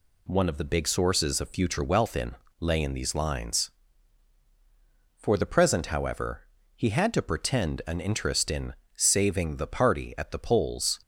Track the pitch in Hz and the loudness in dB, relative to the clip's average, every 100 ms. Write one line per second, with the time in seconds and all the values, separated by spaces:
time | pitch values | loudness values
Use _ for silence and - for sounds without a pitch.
0 | _ _ - 92 90 76 73 85 80 - | _ _ -2 2 2 0 0 0 0 2
1 | 90 90 76 69 76 - 87 - 69 98 | 2 2 0 -2 -4 -2 0 0 2 2
2 | 113 - 60 - _ _ 82 80 71 65 | 2 -2 -6 -10 _ _ 0 0 0 -2
3 | 65 76 78 65 57 - - _ _ _ | -4 -2 -2 -2 -4 -4 -4 _ _ _
4 | _ _ _ _ _ _ _ _ _ _ | _ _ _ _ _ _ _ _ _ _
5 | _ _ - 101 92 - 175 95 76 76 | _ _ 2 2 4 4 4 4 0 -2
6 | 69 60 58 60 - _ _ _ 117 113 | -2 -4 -6 -8 -14 _ _ _ 0 2
7 | 220 151 - 80 - 131 82 67 - 87 | 0 0 -2 -4 0 0 0 -2 -6 -4
8 | 90 107 73 69 - 73 64 - _ - | -2 -2 -2 -2 -2 -2 -4 -10 _ 0
9 | - 101 101 92 82 69 - - 127 73 | 2 4 4 2 -2 -4 -6 2 2 2
10 | 60 65 76 - - 117 69 58 - - | -4 -8 -8 -8 2 2 2 -2 -4 -2